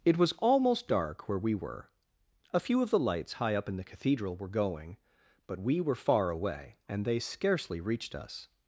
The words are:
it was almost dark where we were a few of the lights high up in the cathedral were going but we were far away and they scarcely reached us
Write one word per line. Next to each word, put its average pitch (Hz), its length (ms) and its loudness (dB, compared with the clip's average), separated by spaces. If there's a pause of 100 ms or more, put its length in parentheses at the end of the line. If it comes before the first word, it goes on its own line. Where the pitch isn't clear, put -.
it 170 120 6
was 170 220 4
almost 247 480 4
dark 82 400 0
where 101 100 0
we 107 180 0
were 73 340 -8 (640)
a 175 60 4
few 254 220 0
of 233 80 0
the 208 100 4
lights 95 340 0
high 110 220 0
up 101 120 -2
in 98 100 -4
the 92 60 -6
cathedral 110 520 -2
were 95 120 -10
going 92 500 -2 (500)
but 92 120 -6
we 131 240 0
were 147 140 0
far 110 340 2
away 82 460 -4 (120)
and 101 180 -4
they 117 140 0
scarcely 151 640 -2
reached 110 320 -4
us - 360 -12 (180)